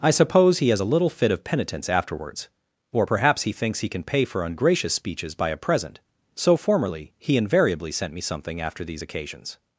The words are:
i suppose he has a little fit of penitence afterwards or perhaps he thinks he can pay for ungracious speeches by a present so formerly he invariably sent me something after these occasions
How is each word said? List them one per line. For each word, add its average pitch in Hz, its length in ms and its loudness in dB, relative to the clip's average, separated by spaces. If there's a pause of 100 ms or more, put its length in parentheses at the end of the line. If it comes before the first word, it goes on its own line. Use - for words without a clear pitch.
i 147 60 6
suppose 180 480 6
he 135 120 2
has 104 120 2
a 95 60 0
little 160 240 2
fit 113 220 2
of 90 120 0
penitence 80 460 -4
afterwards 80 580 -4 (460)
or 110 120 2
perhaps 113 400 2
he 107 100 -2
thinks 110 280 -4
he 107 80 -4
can 92 140 -6
pay 135 240 0
for 92 180 -4
ungracious 87 480 0
speeches 82 420 -8
by 85 140 -2
a 78 80 -4
present 101 440 -4 (340)
so 175 240 4
formerly 95 600 -2
he 139 200 0
invariably 101 540 2
sent 85 200 -6
me 87 80 -10
something 82 400 -6
after 80 240 -6
these 80 180 -10
occasions 78 560 -12 (220)